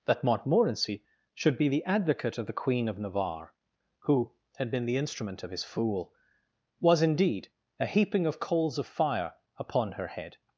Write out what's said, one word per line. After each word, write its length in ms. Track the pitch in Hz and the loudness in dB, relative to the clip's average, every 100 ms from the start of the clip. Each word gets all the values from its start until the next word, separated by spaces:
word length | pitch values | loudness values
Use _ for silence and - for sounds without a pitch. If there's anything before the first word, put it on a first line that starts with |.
That 180 | - 117 | 0 2
Montmorency 800 | 127 110 131 190 208 110 - 101 _ _ _ | 2 0 2 2 2 0 -4 -6 _ _ _
should 240 | - 160 123 | 0 2 4
be 120 | 147 | 2
the 140 | 139 | 2
advocate 520 | - 208 165 139 120 113 | 0 0 0 0 -2 -4
of 80 | |
the 80 | 107 | -6
Queen 360 | - - 123 113 | -2 0 0 0
of 100 | 95 | -2
Navarre, 540 | 104 95 92 80 82 _ _ _ _ _ | -4 -2 -2 -4 -10 _ _ _ _ _
who 300 | - 139 120 _ _ - | 2 2 2 _ _ -8
had 140 | 123 | -4
been 160 | 123 120 | -2 0
the 100 | 127 | -2
instrument 460 | 143 - 107 98 | -2 -6 -6 -6
of 80 | 87 | -8
his 120 | 92 | -8
fool, 500 | - - 113 98 85 _ _ _ _ _ _ _ | -6 -2 0 0 -6 _ _ _ _ _ _ _
was 220 | 170 165 | 4 4
indeed 460 | 160 151 185 98 - _ _ _ | 4 4 2 0 -8 _ _ _
a 80 | 117 | 0
heaping 400 | 208 202 196 165 | 2 2 2 0
of 120 | - | -2
coals 400 | - 170 160 131 | -2 0 0 -2
of 80 | - | -6
fire 480 | - 151 110 85 - _ - | -2 0 0 -4 -8 _ -14
upon 360 | - 131 107 | -2 0 0
her 160 | 95 87 | -4 -8
head. 300 | - 82 - _ | -8 -10 -14 _